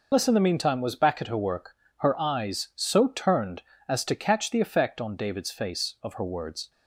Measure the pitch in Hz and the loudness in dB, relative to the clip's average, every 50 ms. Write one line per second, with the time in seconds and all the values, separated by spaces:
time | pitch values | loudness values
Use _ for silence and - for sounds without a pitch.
0 | _ _ 269 254 - 262 226 214 190 185 175 151 - 151 135 127 123 123 113 - | _ _ 2 2 4 4 4 6 6 4 4 4 2 0 0 2 -2 -2 2 4
1 | 151 151 - - 135 - 120 110 101 95 90 87 _ - _ _ _ _ _ _ | 4 2 4 0 -6 -4 -2 0 0 0 -2 -4 _ -14 _ _ _ _ _ _
2 | - 143 131 - - 151 143 123 110 101 95 - - - _ - - - - 190 | 2 2 2 2 -2 -2 -2 -2 -4 -4 -6 -6 -8 -10 _ -8 -6 2 4 4
3 | 254 262 262 - - 190 185 139 107 92 87 - _ _ _ _ _ - 135 - | 4 4 0 -2 0 2 2 2 0 -4 -8 -12 _ _ _ _ _ -4 -4 -4
4 | - - 143 - - - 214 220 - - - 233 214 - - 170 135 120 - - | -2 -4 -4 -2 2 0 0 0 0 -2 0 -2 -2 2 2 2 2 2 -2 -8
5 | 120 107 101 90 110 104 92 95 90 - - - 113 95 85 - - - - _ | -8 -6 -6 -4 -4 -4 -4 -4 -8 -8 -6 -6 -6 -6 -4 -6 -6 -8 -8 _
6 | - 92 - - 101 90 90 87 82 80 80 - - _ _ _ _ | -12 -12 -6 -6 -6 -4 -4 -6 -6 -8 -8 -10 -14 _ _ _ _